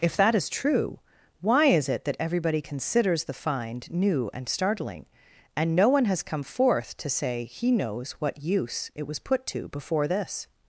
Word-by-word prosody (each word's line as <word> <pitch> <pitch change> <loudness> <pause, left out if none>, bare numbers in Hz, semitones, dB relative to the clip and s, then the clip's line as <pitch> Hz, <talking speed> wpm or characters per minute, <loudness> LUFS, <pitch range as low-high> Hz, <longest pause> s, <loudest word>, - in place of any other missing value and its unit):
"If 170 0 +1
that 210 +3 +6
is 205 -8 +2
true, 290 +3 0 0.4
why 255 +10 +6
is 155 - +5
it 135 - -2
that 140 - -2
everybody 165 -1 0
considers 165 - +1
the 135 - -6
find 125 -4 -5
new 170 - +1
and 125 -1 -8
startling, 185 - -2 0.5
and 165 +1 +1
no 200 +7 +7
one 275 -2 +5
has 190 -4 0
come 150 -3 -4
forth 255 - +1
to 145 - -6
say 120 -2 -1
he 120 - -3
knows 125 - 0
what 145 -1 -3
use 160 -7 -2
it 150 - -5
was 150 +1 -5
put 260 -1 -1
to - - -4
before 145 +1 -2
this? 190 0 -3
160 Hz, 185 wpm, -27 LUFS, 140-200 Hz, 0.5 s, no